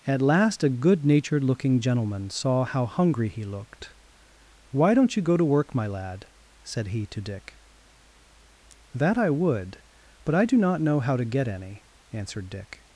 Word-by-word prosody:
At 135 -1 0
last 175 +9 +3
a 145 - +4
good 145 +6 +2
natured 145 0 +3
looking 130 0 +1
gentleman 110 -6 -2
saw 130 +2 0
how 125 -1 -2
hungry 150 -6 0
he 110 0 -10
looked. 100 +1 -13 0.8
"Why 160 - +4
don't 250 -2 +4
you 215 - 0
go 170 -1 +2
to 170 - +3
work 145 0 +1
my 125 - -1
lad?" 95 -2 -10 0.4
said 115 -3 -7
he 105 +2 -5
to 105 - -11
Dick. 100 -2 -13 1.4
"That 175 - +1
I 215 -6 +2
would, 140 - -1 0.5
but 155 - -1
I 195 +6 +4
do 250 +2 +3
not 180 -6 +2
know 150 -2 +1
how 135 0 -1
to 125 0 -4
get 135 -2 0
any," 100 +1 -11 0.3
answered 105 -2 -10
Dick. 100 0 -15
130 Hz, 175 wpm, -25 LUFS, 105-155 Hz, 1.4 s, a